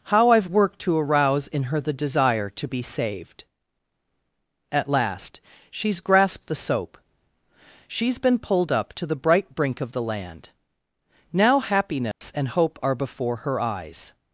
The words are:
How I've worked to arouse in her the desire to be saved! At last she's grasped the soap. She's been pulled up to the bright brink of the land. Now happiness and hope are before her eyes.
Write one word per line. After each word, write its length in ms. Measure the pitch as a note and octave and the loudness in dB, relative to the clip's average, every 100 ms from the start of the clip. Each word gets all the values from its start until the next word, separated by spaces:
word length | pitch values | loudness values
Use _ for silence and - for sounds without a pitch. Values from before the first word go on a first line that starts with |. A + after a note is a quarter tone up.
How 240 | - G#3 A#3+ | 2 4 6
I've 200 | A3+ F#3 | 4 4
worked 300 | F#3+ G3 _ | 2 2 _
to 180 | - D#3+ | 0 0
arouse 500 | D3 D3 C#3 C#3+ C#3 | 2 2 4 0 -2
in 160 | C#3 | -4
her 160 | B2+ D#3 | -2 -2
the 140 | C#3+ | -4
desire 560 | C3+ D3 C#3+ C3 A2+ G2+ | -4 -2 2 2 0 -4
to 180 | - C3+ | -6 -6
be 140 | B2+ | -6
saved! 640 | A#2+ - A#2 G2 E2 - - _ _ _ _ _ _ _ _ _ _ _ _ | -6 -6 -6 -6 -14 -20 -20 _ _ _ _ _ _ _ _ _ _ _ _
At 180 | D3 C3+ | -4 0
last 520 | C#3 A2+ F#2 - - _ - _ | 0 0 -4 -12 -18 _ -20 _
she's 300 | - G#3+ F3 | -6 -4 -2
grasped 480 | - F#3+ F#3+ - - | 4 4 4 0 -8
the 100 | D#3 | -6
soap. 420 | - B2 F2 - _ _ _ _ _ _ - - _ | -2 -2 -4 -14 _ _ _ _ _ _ -20 -20 _
She's 320 | - A#3 B3 | -4 -4 0
been 200 | B3+ B3 | 2 2
pulled 340 | - F#3 F3 | 2 0 2
up 220 | A#2+ - | 0 -2
to 120 | - D#3 | -8 -4
the 100 | C#3+ | -2
bright 380 | D#3+ F3 - - | 4 2 2 -2
brink 240 | C#3 A#2+ | -2 -2
of 120 | A#2+ | -4
the 100 | B2 | -4
land. 480 | A#2 G#2+ F2+ E2 - _ _ _ _ _ _ _ _ | -4 -4 -8 -14 -20 _ _ _ _ _ _ _ _
Now 280 | F3 A3 C4+ | 2 4 4
happiness 720 | - G3 G3 C#3 A#2 - - | 2 -2 0 -4 -4 -6 -8
and 160 | - C3+ | -4 -2
hope 300 | F3+ E3 - | 0 0 0
are 120 | C3+ | -4
before 440 | B2+ C3+ - A#2+ A#2+ | -2 -6 -4 -4 -4
her 220 | C#3+ B2+ | -4 -2
eyes. 540 | A#2 G2 D#2+ D#2+ - _ _ | -2 -4 -10 -16 -20 _ _